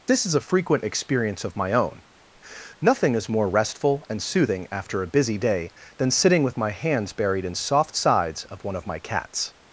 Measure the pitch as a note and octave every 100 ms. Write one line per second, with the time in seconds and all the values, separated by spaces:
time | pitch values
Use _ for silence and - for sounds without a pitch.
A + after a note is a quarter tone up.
0 | - B3+ G3 D3+ - F#3 F3+ C#3+ G#2+ -
1 | - C3 A2 G2 G#2+ G#2 F#2 A#2+ F2+ -
2 | - - _ - - - - - F#3+ C4
3 | D#3+ A#2 - A2 G2+ G2+ G#2+ - C#3+ C#3+
4 | - G#2+ - F#3+ B2+ F#2+ F2 G2 - G2+
5 | F2+ C#3 A#2 G#2 A#2 F#2+ E2 - - -
6 | C3 - F#3+ F3 C3 B2 G#2+ G2 D#3+ C3
7 | G2+ - G2+ F#2+ F2+ F2 - C#3+ D#3 -
8 | D3+ A2 E2+ D#2 - F#2+ G2+ F#2+ - E2
9 | - G2+ - - - - -